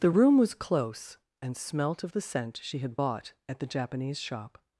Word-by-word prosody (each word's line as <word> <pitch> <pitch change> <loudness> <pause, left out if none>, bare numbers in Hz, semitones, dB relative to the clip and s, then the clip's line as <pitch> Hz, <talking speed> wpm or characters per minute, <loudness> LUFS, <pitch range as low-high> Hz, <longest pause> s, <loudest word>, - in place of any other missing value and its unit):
The 175 - +7
room 255 +10 +9
was 230 -4 +6
close 130 - -2 0.2
and 125 -2 -6
smelt 150 +4 -2
of 180 - -6
the 210 - -1
scent 115 - -5
she 145 - -5
had 130 -4 -6
bought 130 -4 -2 0.2
at 135 0 -8
the 140 -2 -6
Japanese 130 +2 -3
shop. 110 -4 -8
140 Hz, 200 wpm, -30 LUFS, 125-170 Hz, 0.2 s, room